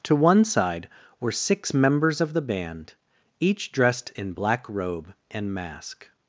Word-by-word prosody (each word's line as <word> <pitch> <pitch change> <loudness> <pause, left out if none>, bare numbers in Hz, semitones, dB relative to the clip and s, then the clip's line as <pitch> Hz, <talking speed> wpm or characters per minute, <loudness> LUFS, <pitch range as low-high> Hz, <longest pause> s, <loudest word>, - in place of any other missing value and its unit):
To 155 - +3
one 175 +8 +7
side 90 - -1 0.3
were 115 - -2
six 200 - -1
members 145 +3 +3
of 160 -2 0
the 165 - +1
band, 85 - -7 0.5
each 195 +4 0
dressed 125 -1 +1
in 95 -2 -8
black 110 +7 -2
robe 90 -3 -6 0.2
and 105 -2 -6
mask. 85 -5 -10
120 Hz, 155 wpm, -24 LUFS, -, 0.5 s, one